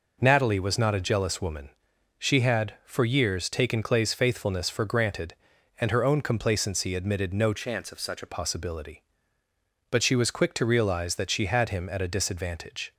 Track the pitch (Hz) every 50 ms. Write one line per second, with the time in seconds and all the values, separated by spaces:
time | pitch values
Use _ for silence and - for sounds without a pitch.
0 | _ _ _ _ 120 131 139 143 131 113 104 95 90 101 - - 113 110 104 98
1 | 90 - 110 101 95 90 - - 98 82 78 73 69 69 _ _ _ _ _ _
2 | _ _ _ _ - - 147 135 117 127 120 110 107 107 - _ _ - - -
3 | 120 113 127 143 123 101 95 90 - - - - 127 120 - 113 104 - 123 117
4 | 110 - - - 127 123 120 - - 104 92 90 87 - - - 110 101 - 117
5 | 113 104 - - 85 82 - _ _ _ _ _ _ _ _ - 120 107 110 120
6 | 117 135 147 147 - - 120 107 - 117 110 98 - 107 92 - - 95 90 92
7 | 90 104 104 95 98 90 95 101 110 110 101 - - 123 117 95 85 - - -
8 | - - 90 - - - - - 85 - - 85 82 87 82 80 73 - - -
9 | _ _ _ _ _ _ _ _ _ _ _ _ _ _ _ _ _ _ - 120
10 | - - 135 123 120 - - - 175 165 - - 131 113 120 120 110 98 90 87
11 | 87 87 - - 98 - - - 107 95 117 123 117 107 104 90 87 95 95 92
12 | 92 90 87 98 - - 98 85 90 87 85 82 - - - - - - _